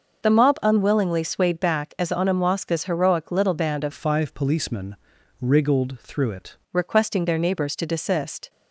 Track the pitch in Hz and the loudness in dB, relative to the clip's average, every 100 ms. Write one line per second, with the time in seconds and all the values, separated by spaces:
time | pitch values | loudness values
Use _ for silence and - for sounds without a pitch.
0 | _ _ 214 214 262 277 214 220 196 214 | _ _ 2 6 4 4 2 2 4 2
1 | 185 170 165 - 180 170 175 156 147 - | 2 0 -2 0 0 2 0 0 -4 -4
2 | 175 175 190 185 180 190 - 165 - 170 | -4 0 0 2 0 -2 -2 -4 -2 0
3 | 185 170 - 175 202 160 160 147 147 - | 2 2 0 0 0 0 -2 -2 -4 -4
4 | 156 151 151 - 139 156 - 107 95 104 | -2 0 -2 -2 -2 -2 -2 -6 -6 -12
5 | _ _ _ _ 123 147 147 139 131 131 | _ _ _ _ 2 2 4 0 0 -8
6 | - - 127 95 - - _ 180 175 220 | -10 -4 -4 -4 -14 -20 _ -4 2 0
7 | 220 190 170 160 170 185 147 - 156 165 | 0 -2 0 0 0 -2 -4 -4 -6 -4
8 | - 170 151 - - _ _ | -2 -2 -4 -12 -18 _ _